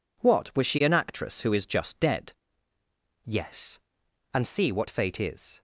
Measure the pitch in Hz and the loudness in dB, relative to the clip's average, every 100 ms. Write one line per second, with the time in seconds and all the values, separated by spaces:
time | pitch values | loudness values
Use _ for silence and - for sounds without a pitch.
0 | _ _ 247 185 - 135 127 147 147 170 | _ _ 4 4 2 0 0 2 4 2
1 | - - - - 117 104 - 101 - - | 0 -8 -6 -2 2 0 2 -2 -2 0
2 | 156 101 - _ _ _ _ _ _ _ | 0 0 -6 _ _ _ _ _ _ _
3 | _ _ - 107 80 - - - _ _ | _ _ -4 -4 -4 -8 -8 -10 _ _
4 | _ _ _ - 123 - 170 98 - - | _ _ _ -2 0 0 0 0 -4 -2
5 | 95 - 95 - - - | -4 -2 -6 -6 -10 -10